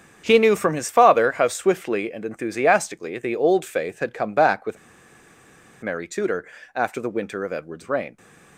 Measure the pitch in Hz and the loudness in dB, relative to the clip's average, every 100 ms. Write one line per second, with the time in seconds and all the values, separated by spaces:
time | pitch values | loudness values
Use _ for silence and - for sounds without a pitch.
0 | _ _ - 226 220 202 175 151 - - | _ _ 4 6 6 4 0 -2 0 6
1 | 240 123 117 - 123 - 190 185 - 107 | 6 6 2 2 -2 0 0 0 -2 -4
2 | 110 107 110 110 117 104 139 196 - - | -4 -8 -12 -8 -8 0 2 2 0 -12
3 | 82 104 123 113 147 185 185 - 82 - | -10 -8 -6 0 2 0 -2 -6 -6 -6
4 | 127 - 110 104 151 98 - - _ _ | -8 -4 -4 2 2 2 -6 -12 _ _
5 | _ _ _ _ _ _ _ _ 107 85 | _ _ _ _ _ _ _ _ -8 -8
6 | 85 - 202 98 - - - 127 117 - | -8 -6 -4 -4 -8 -20 -12 -6 -4 -4
7 | 117 107 98 101 98 85 78 80 - 135 | -6 -6 -6 -8 -6 -8 -10 -18 -6 -6
8 | 76 58 _ _ _ | -6 _ _ _ _